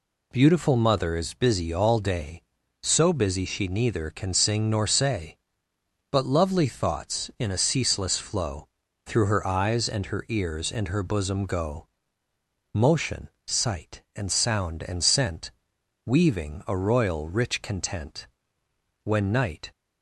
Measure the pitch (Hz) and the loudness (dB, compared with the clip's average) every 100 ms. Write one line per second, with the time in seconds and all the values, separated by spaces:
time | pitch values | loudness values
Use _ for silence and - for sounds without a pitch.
0 | _ _ _ 120 143 170 - 123 113 104 | _ _ _ 4 6 6 2 4 4 2
1 | 85 82 82 - 127 95 82 82 107 117 | 0 -2 -4 0 0 2 -2 2 2 2
2 | 101 90 76 82 _ _ _ _ - - | 0 -4 -6 -16 _ _ _ _ 0 2
3 | 170 156 98 92 90 - 95 95 120 87 | 4 4 0 0 -4 -4 -2 0 0 -2
4 | 78 - 98 87 - 107 110 110 104 - | -6 -6 -2 0 2 2 2 0 2 2
5 | 139 107 78 - _ _ _ _ _ _ | 0 -2 -8 -18 _ _ _ _ _ _
6 | _ 139 131 143 190 185 135 - 92 76 | _ -2 2 4 4 4 0 0 -2 -2
7 | - - - _ 107 92 - 135 120 - | -6 -8 -8 _ -2 0 0 0 0 0
8 | 92 - - 101 80 71 - _ _ _ | -2 -4 -2 -4 -4 -6 -14 _ _ _
9 | - 120 101 101 95 92 101 117 110 107 | -2 2 2 2 0 0 0 0 -2 -4
10 | 92 101 - 110 87 78 80 117 92 101 | -4 -6 -4 -2 -2 -4 -6 -4 -2 -2
11 | 87 104 95 98 95 90 80 76 - _ | -2 -2 0 -2 -2 -2 -4 -8 -14 _
12 | _ _ _ _ _ _ _ 104 123 165 | _ _ _ _ _ _ _ 2 4 4
13 | - - - _ - - 123 90 - - | -2 -8 -12 _ -6 -2 -2 -4 -10 -20
14 | _ - 98 - 123 110 87 82 - 90 | _ -8 -2 0 0 0 -2 -6 -6 0
15 | - - 123 82 - _ _ _ _ _ | 2 2 0 -4 -14 _ _ _ _ _
16 | - 135 175 95 76 76 - 95 98 123 | 2 4 4 2 -6 -10 -4 0 2 2
17 | 104 80 78 101 120 - - 98 - 87 | 2 0 -2 -2 -2 -4 -4 -4 -4 -6
18 | 76 - - _ _ _ _ _ _ _ | -10 -14 -20 _ _ _ _ _ _ _
19 | - 107 98 120 113 78 - _ _ _ | -2 0 2 0 -2 -6 -16 _ _ _